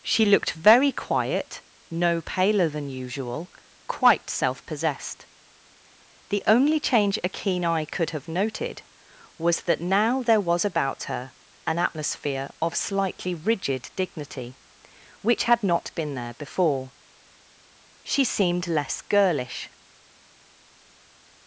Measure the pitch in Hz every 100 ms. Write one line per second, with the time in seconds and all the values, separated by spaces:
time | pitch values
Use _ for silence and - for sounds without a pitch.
0 | - - 208 196 - 160 190 240 285 -
1 | - 135 120 175 - - - _ - 165
2 | 175 170 - - 190 214 165 147 143 131
3 | 127 139 123 127 175 - - - - -
4 | 247 196 - - 135 135 - 147 156 139
5 | - - - - _ _ _ - _ -
6 | - - - 202 - 233 285 311 - 226
7 | 202 - 185 - 202 180 170 165 156 -
8 | 165 156 - 165 220 - 113 - - -
9 | - - - - 170 170 - 160 175 196
10 | 220 262 240 220 175 170 202 165 135 -
11 | - 127 131 - - - - 165 175 156
12 | 151 - 147 135 139 - 170 - - 196
13 | 190 - 180 170 170 226 - 131 - -
14 | 185 - 147 - 120 131 _ - - -
15 | - - 208 - - 233 196 175 - -
16 | 151 135 120 117 143 - 170 135 131 _
17 | _ _ _ _ _ _ _ _ _ _
18 | - - - - 180 175 175 160 143 -
19 | - 202 196 151 131 - - - _ -
20 | _ _ _ _ _ _ _ _ _ _
21 | _ _ _ _